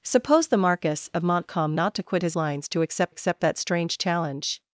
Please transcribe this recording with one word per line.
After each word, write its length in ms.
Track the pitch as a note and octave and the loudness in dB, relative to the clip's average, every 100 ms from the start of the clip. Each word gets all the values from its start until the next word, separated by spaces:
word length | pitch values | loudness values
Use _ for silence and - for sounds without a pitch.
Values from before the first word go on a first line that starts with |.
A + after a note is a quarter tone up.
Suppose 440 | - B3 C4 D#4 D#4 | 2 0 4 4 4
the 100 | G#3 | 4
Marquis 520 | F#3 F3 D#3+ D3+ - | 4 2 0 -2 -4
of 80 | F3 | -2
Montcalm 540 | F3 F3 - F3 D#3 | 0 0 0 -2 0
not 180 | D#3 F#3 | 0 -2
to 100 | - | -2
quit 200 | - F3+ | -2 0
his 120 | E3+ | 0
lines 340 | E3 D#3 C#3+ - | -2 -2 -4 -4
to 140 | F3 | -2
accept 320 | D#3+ - F3+ | -2 0 -4
accept 320 | - - - | -2 -4 0
that 180 | D#3+ - | -2 -2
strange 400 | - F3 E3 - | -2 -2 -2 -2
challenge? 640 | F#3 F3 D#3+ C#3 - - _ | -2 0 -2 -4 -6 -8 _